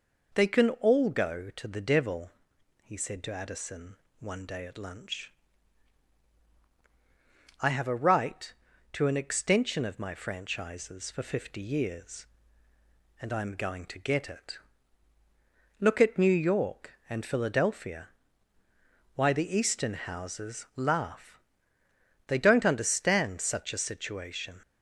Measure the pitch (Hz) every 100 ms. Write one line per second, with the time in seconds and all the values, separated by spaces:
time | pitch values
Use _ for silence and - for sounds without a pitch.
0 | _ _ _ - 202 247 233 - 214 269
1 | 247 120 87 85 92 - 110 104 101 151
2 | 120 87 87 _ _ _ _ _ _ 104
3 | - 98 98 95 98 92 - 92 87 98
4 | _ _ 107 92 95 92 90 101 98 92
5 | 190 - - _ _ _ _ _ _ _
6 | _ _ _ _ _ _ _ _ _ _
7 | _ _ _ _ - _ 135 135 127 120
8 | 156 180 110 - - - _ _ _ -
9 | 143 139 139 - - 202 247 - 113 92
10 | 98 87 - 92 98 - 87 90 - 95
11 | - - - 131 - 104 101 147 107 85
12 | - - - _ _ _ _ _ _ _
13 | _ _ 113 113 101 98 98 92 87 -
14 | - 139 - 87 - - _ _ _ _
15 | _ _ _ _ _ _ _ _ 202 214
16 | 220 202 185 180 160 202 98 - - _
17 | _ 117 110 131 113 127 185 - 98 82
18 | - _ _ _ _ _ _ _ _ _
19 | _ - 139 143 175 190 226 - 120 98
20 | - 87 90 - 107 117 - - 131 165
21 | 90 - - - _ _ _ _ _ _
22 | _ _ - 135 196 240 196 123 - -
23 | - 196 123 90 - 117 - 104 - 104
24 | - 101 87 - - 90 _ _